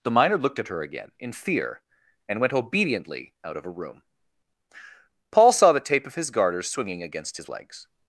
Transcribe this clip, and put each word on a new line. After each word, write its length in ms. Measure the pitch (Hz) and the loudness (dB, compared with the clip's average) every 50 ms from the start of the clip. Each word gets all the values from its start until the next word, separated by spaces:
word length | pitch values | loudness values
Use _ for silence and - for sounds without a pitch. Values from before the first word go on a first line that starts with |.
| _ | _
The 80 | 123 | 4
miner 260 | 117 117 139 180 208 | 4 4 4 4 2
looked 220 | 175 131 139 - - | 2 0 -2 -2 -2
at 100 | 107 - | -8 -6
her 120 | 95 82 | -6 -6
again, 300 | 76 71 71 62 52 - _ _ | -6 -8 -10 -12 -14 -14 _ _
in 140 | - 123 117 | -12 -12 -12
fear, 480 | - - 202 175 110 65 60 - - _ _ _ _ _ _ _ _ _ | -8 -4 -2 -2 -2 -2 -4 -8 -14 _ _ _ _ _ _ _ _ _
and 120 | - 101 110 | -8 -2 0
went 140 | 127 123 139 | 0 2 2
obediently 800 | 131 117 117 - 202 214 160 120 95 - 80 73 62 - - _ _ - | 0 -2 0 -2 -2 0 0 -2 -4 -4 -8 -12 -12 -12 -16 _ _ -12
out 140 | 80 78 | -10 -10
of 100 | 80 - | -10 -10
a 40 | 90 | -10
room. 320 | 87 87 85 69 - - _ _ _ _ _ _ _ _ _ _ _ _ _ _ _ - - - - - _ _ _ _ _ _ | -10 -10 -12 -12 -12 -18 _ _ _ _ _ _ _ _ _ _ _ _ _ _ _ -20 -20 -20 -20 -20 _ _ _ _ _ _
Paul 200 | - 214 220 247 | 6 6 8 8
saw 200 | 240 - 208 175 | 8 8 6 6
the 80 | 151 139 | 6 4
tape 280 | - - 143 139 - | 0 0 -2 -2 -2
of 80 | 139 - | -4 -8
his 140 | 170 160 135 | -8 -8 -4
garters 400 | 110 113 98 90 87 90 90 - | 0 2 2 2 0 -2 -6 -6
swinging 340 | - 135 117 98 90 87 87 | -6 -6 -6 -6 -6 -8 -10
against 340 | 82 - 82 73 - - | -10 -10 -10 -12 -10 -14
his 140 | - 76 | -14 -14
legs. 400 | 67 62 50 - _ - - - _ _ _ _ | -14 -14 -14 -14 _ -20 -20 -20 _ _ _ _